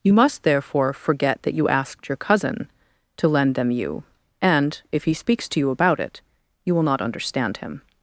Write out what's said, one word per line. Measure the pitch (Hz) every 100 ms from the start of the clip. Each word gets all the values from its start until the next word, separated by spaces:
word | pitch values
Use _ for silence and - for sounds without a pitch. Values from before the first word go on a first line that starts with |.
You | 196
must, | 208 277 -
therefore, | 160 143 - 143 135
forget | 135 - 147 139 -
that | -
you | 151 -
asked | 135 135 - -
your | 135
cousin | - 202 - - - _ _ _ _ -
to | 160
lend | 147 139
them | 131 123
you, | 120 76 76 - _ _ _
and, | 185 151 143 - _
if | 156
he | -
speaks | 160 - 233 -
to | 160
you | 139
about | 131 175 151
it, | 69 - _ _ _ _
you | -
will | 170
not | 156 135
understand | 113 - - 139 113 90
him." | 92 - _ _